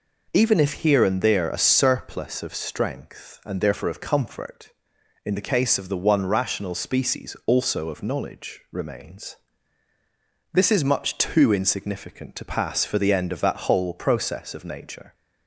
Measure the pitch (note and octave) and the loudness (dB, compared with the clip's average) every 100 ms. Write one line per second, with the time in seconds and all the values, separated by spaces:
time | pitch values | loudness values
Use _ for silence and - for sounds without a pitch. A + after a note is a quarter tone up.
0 | _ _ _ G#3+ A3 G3 C#3+ - D#3+ C#3 | _ _ _ 2 4 4 2 2 4 6
1 | G2+ F#2+ G#2+ G2+ E2 - - - C3+ B2+ | 4 4 4 4 0 0 2 4 4 2
2 | - - D2 - D#2+ - - - G#2+ C2+ | -4 -8 -8 -8 -8 -8 -8 -4 -4 -4
3 | D#2 - - - - F#2+ G2+ G2+ F#2 - | -14 -20 -18 -16 -6 0 2 2 -2 -4
4 | - C#3+ A#2 - - - - _ _ _ | 0 0 0 -6 -10 -12 -20 _ _ _
5 | _ _ - G2+ - B2+ B2+ - F#2+ F#2 | _ _ -6 -4 0 0 2 0 -2 0
6 | G2 G2+ F#2+ G#2+ B2+ - G2 F2 - C3 | 4 4 2 0 0 -6 -4 -6 -2 -2
7 | B2 - - - - B2+ - F2+ D#2+ D2+ | 0 -4 -8 -6 2 2 2 -2 -4 -6
8 | G#2 C#3 D#2 G#1 - - _ F#2 D#2 B1+ | -4 -4 -6 -10 -14 -16 _ -6 -6 -10
9 | D#2 F#2+ - - _ _ _ _ _ _ | -14 -14 -14 -16 _ _ _ _ _ _
10 | _ _ _ _ _ - F#3 G#3 C#3 C#3+ | _ _ _ _ _ 0 4 2 2 0
11 | - - - E3 C3 G2 F#2+ G2 G#2 G2 | -2 -4 0 4 6 4 2 -2 -4 -8
12 | E2+ - - - - - F2 - - G2+ | -8 -14 -14 -12 -6 -4 -2 -4 -2 0
13 | G2 G2 F2+ F2 G2 - - G2 F2+ E2+ | 2 0 -2 0 0 0 0 0 0 -2
14 | - A#2 - - - D2+ F2 C#2+ D2 - | 0 0 -2 -6 -10 -12 -10 -12 -12 -16
15 | - _ _ _ | -18 _ _ _